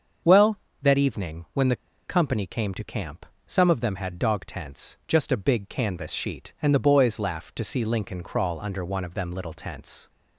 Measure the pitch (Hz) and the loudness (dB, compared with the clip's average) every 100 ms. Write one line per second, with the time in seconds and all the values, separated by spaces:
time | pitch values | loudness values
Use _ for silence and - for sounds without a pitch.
0 | _ _ 165 190 214 208 _ _ 135 139 | _ _ 6 8 6 0 _ _ 2 4
1 | 139 110 85 82 - - 131 123 _ _ | 2 0 -6 -8 -6 0 0 0 _ _
2 | - 180 151 113 95 - 104 95 - 113 | -2 0 2 0 -2 -2 -2 -4 -6 -6
3 | 80 78 - _ _ - 180 131 110 92 | -6 -10 -18 _ _ 2 4 4 0 -2
4 | 95 87 117 107 - 92 73 - - - | -6 -2 0 0 -4 -10 -10 -12 -14 -14
5 | - 160 - 117 139 117 98 - 110 90 | 0 0 2 0 2 0 -2 -4 -2 -2
6 | 78 - 104 135 - _ 151 139 143 143 | -4 -4 -4 -6 -12 _ 2 4 6 6
7 | 127 - 98 82 - - 107 131 110 113 | 4 2 -4 -4 -10 -6 -2 -2 0 -2
8 | 98 90 82 120 92 82 104 92 87 95 | -2 -8 -4 -2 -2 -2 -4 -4 -4 -4
9 | 90 95 87 90 87 - 92 71 - - | -4 -4 -4 -4 -6 -8 -10 -10 -10 -10
10 | - _ _ | -12 _ _